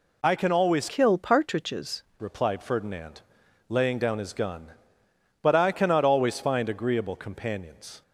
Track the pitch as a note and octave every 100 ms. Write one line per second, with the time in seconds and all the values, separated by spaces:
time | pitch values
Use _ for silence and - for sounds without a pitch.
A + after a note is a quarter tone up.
0 | _ _ D#3 F3+ F#3 F3 F#3 D#3+ - -
1 | B3+ F#3 - B3 D#4 D#3+ - A2 - -
2 | _ _ G#2 - A#2 G2 - A#2+ G#2 F#2
3 | D#2+ D2 _ _ _ _ _ A#2+ B2+ B2
4 | A#2 G#2+ F#2+ - G#2 E2+ D#2 - _ _
5 | _ _ _ _ D3+ D#3+ F3+ F#3 F#3+ D#3+
6 | C#3 C#3 B2 - C#3+ B2+ A2+ G#2 A#2+ A#2
7 | G2 F2+ G#2+ F#2 A#2 G#2 E2+ D2 - -
8 | _